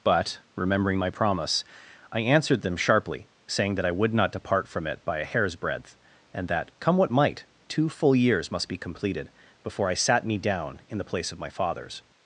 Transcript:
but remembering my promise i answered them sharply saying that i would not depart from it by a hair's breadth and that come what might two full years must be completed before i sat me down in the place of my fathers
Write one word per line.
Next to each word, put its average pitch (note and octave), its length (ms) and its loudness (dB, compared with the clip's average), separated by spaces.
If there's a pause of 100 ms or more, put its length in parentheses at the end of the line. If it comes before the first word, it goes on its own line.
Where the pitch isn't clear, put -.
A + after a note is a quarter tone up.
but E2+ 360 2 (160)
remembering G2 420 2
my F#2 120 0
promise F2+ 540 0 (480)
i A2+ 100 -2
answered B2+ 400 4
them F2+ 160 -2
sharply G2+ 500 0 (180)
saying G2+ 300 -2
that F2+ 100 -2
i F2 60 2
would G#2+ 220 2
not G#2+ 180 2
depart F#2+ 360 -2
from E2 200 -6
it C#2+ 180 -8
by E2 140 -2
a D2+ 60 -4
hair's F#2+ 300 -2
breadth C#2 420 -8 (360)
and F#2 140 -6
that E2+ 320 -4
come F3 180 2
what F#3 140 2
might B2+ 340 2 (220)
two D#3 220 -2
full C#3+ 260 4
years A#2+ 360 2
must F2 160 -4
be F#2 100 -8
completed F2 520 -6 (340)
before G#2 260 -2
i F#2 40 0
sat A#2+ 320 2
me A2 120 0
down F2+ 520 -4
in A2 80 -6
the F#2+ 60 -4
place - 280 -6
of E2+ 80 -14
my D2+ 100 -8
fathers D#2+ 540 -6 (220)